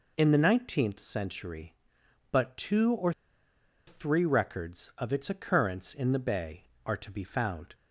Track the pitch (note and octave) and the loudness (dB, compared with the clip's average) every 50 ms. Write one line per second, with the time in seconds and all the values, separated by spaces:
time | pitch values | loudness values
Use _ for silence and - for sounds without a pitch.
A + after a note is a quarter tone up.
0 | _ _ _ - D#3 D3+ D3 D3 D3+ F3+ A3+ B3 B3 - - D#3 A#2+ G#2 G2 - | _ _ _ 4 6 6 6 6 6 6 4 2 0 -2 0 0 0 0 -2 -6
1 | - - - A2 G2+ F#2+ - - - F2+ E2 D#2+ D#2+ E2 _ _ _ _ _ _ | -8 -4 -4 -4 -4 -4 -6 -8 -10 -8 -10 -10 -12 -14 _ _ _ _ _ _
2 | _ _ _ _ _ _ - C3+ A#2+ B2 _ - - - G#3 G#3+ A3+ A#3 A#3+ G#3+ | _ _ _ _ _ _ 0 0 0 0 _ -10 -4 0 2 2 2 2 0 0
3 | F#3 F3 D#3+ _ _ _ _ _ _ _ _ _ _ _ _ _ _ - - - | 0 -2 -2 _ _ _ _ _ _ _ _ _ _ _ _ _ _ -20 -20 -8
4 | - D3 D3+ E3+ F3+ D#3+ C3+ A#2 G2 - - F#2+ E2+ E2+ F2+ - - - _ - | -2 2 2 2 4 4 4 2 2 0 -4 -6 -6 -6 -8 -12 -14 -14 _ -8
5 | B2+ A2 C3+ C#3 - - F#3+ - - - F#3+ D#3+ A#2 F#2+ F2+ F#2+ - - - - | -4 -2 -2 -4 -2 -6 -8 -8 -2 0 2 2 2 2 -2 -4 -8 -10 -6 -2
6 | B2+ B2+ C3 C3+ B2 B2 G#2 F#2 E2 D#2+ D#2+ - _ _ _ _ _ - G#2+ - | 0 0 0 0 0 -2 -2 -2 -4 -8 -12 -16 _ _ _ _ _ -6 -6 -6
7 | - - F#2+ G#2 F2+ - - B2+ A#2 G#2 F2 D#2+ D2+ _ - _ _ _ | -6 -10 -8 -10 -10 -6 -4 -4 -2 -2 -4 -6 -12 _ -20 _ _ _